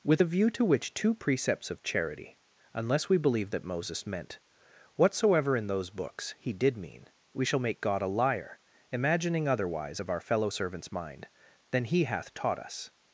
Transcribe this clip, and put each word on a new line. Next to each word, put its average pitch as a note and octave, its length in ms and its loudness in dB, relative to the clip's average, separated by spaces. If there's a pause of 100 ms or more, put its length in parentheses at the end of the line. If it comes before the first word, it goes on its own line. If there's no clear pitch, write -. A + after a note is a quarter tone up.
With D#3 200 4
a F3+ 40 8
view F#3 260 4
to - 120 0
which D#3+ 300 4
two A3 200 2
precepts - 580 0
of E2+ 120 -8
charity, - 560 -4 (340)
unless A#2 360 -2
we F#3+ 80 6
believe A#2 340 2
that F#2 140 -4
Moses F2 420 -6
meant, F#2 320 -8 (560)
whatsoever D#3+ 640 4
in A2 100 -2
those F#2+ 220 -2
books - 500 -10
he A#2 140 -4
did A#2+ 240 2
mean, C#2+ 320 -14 (240)
we C3 120 0
shall C#3 140 0
make A#2 220 -2
God G2 200 0
a F#2+ 60 0
liar, G#2+ 520 0 (320)
imagining D#3+ 560 0
otherwise E2+ 520 -2
of F#2 100 -6
our F2 120 -2
fellow G#2+ 300 0
servant's F#2 440 -6
mind, D#2+ 360 -8 (440)
than B2 140 0
He D#3 200 2
hath G#2+ 300 -6
taught G#2+ 240 -2
us. - 320 -14 (220)